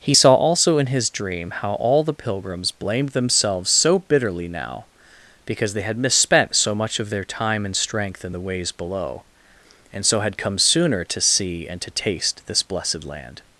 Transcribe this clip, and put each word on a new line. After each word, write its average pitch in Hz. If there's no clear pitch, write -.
He 143
saw 135
also 156
in 139
his 123
dream 90
how 101
all 139
the 156
pilgrims 95
blamed 117
themselves 104
so 175
bitterly 107
now 67
because 107
they 107
had 110
misspent 131
so 107
much 110
of 104
their 101
time 110
and 95
strength 101
in 90
the 90
ways 92
below, 87
and 98
so 110
had 101
come 101
sooner 151
to -
see 85
and 87
to -
taste -
this -
blessed 87
land. 69